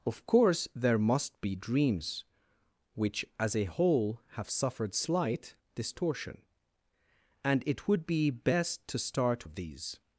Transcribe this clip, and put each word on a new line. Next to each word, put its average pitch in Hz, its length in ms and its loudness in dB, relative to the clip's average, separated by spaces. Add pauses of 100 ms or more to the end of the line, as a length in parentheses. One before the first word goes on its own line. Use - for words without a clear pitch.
Of - 200 -4
course, 220 480 6
there 120 240 2
must 110 440 2
be 98 140 -2
dreams 113 680 -2 (680)
which, 107 320 -2 (140)
as 110 160 -2
a 107 100 2
whole, 117 560 2 (100)
have - 180 -8
suffered 113 440 -2
slight 160 640 -2 (200)
distortion, - 680 -6 (1000)
and 139 220 2
it - 220 -2
would 196 180 2
be 156 240 2
best 156 580 -2
to 135 120 -4
start 120 480 -2
of 78 120 -16
these. 80 460 -10 (200)